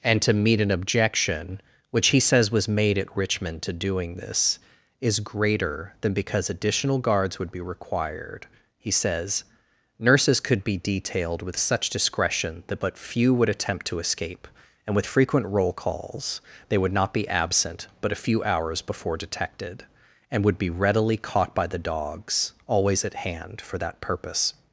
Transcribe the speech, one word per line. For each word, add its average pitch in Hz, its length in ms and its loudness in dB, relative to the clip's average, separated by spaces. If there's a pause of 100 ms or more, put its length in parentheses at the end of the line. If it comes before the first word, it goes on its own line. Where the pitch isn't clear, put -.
And 113 180 4
to 117 120 4
meet 107 280 4
an 98 100 2
objection, 95 880 0 (300)
which - 180 2
he 143 100 6
says 117 320 4
was 110 160 2
made 104 300 2
at - 180 -4
Richmond 90 480 -2
to - 100 -4
doing 87 420 -2
this - 440 -2 (400)
is 110 200 0
greater 101 800 -2
than 104 120 0
because 98 340 -2
additional 107 520 -2
guards 101 400 0
would 90 120 -6
be 90 80 -10
required, 82 840 -8 (320)
he - 140 -6
says: 90 520 -2 (540)
Nurses 127 420 6
could 110 240 2
be 101 140 0
detailed 87 640 -2
with 92 160 -6
such - 320 0
discretion 85 760 -2
that - 160 -4
but 95 160 -2
few 123 360 2
would 120 140 4
attempt 101 400 -2
to 87 120 -4
escape, - 460 -6 (400)
and 101 120 0
with 104 80 0
frequent 131 400 4
roll 95 260 2
calls, - 680 -6 (260)
they 110 100 2
would 92 140 2
not 98 220 2
be 104 160 0
absent 85 580 -2 (140)
but 104 100 0
a - 140 -6
few 110 180 2
hours 82 380 -2
before - 340 -6
detected, - 720 -8 (440)
and 107 140 0
would 101 160 4
be 92 100 0
readily 101 460 2
caught - 400 -2
by 87 120 2
the 87 120 -4
dogs, 80 720 -4 (160)
always 98 380 2
at - 100 -6
hand 90 460 -8
for - 160 -8
that 85 240 -6
purpose. - 520 -4 (200)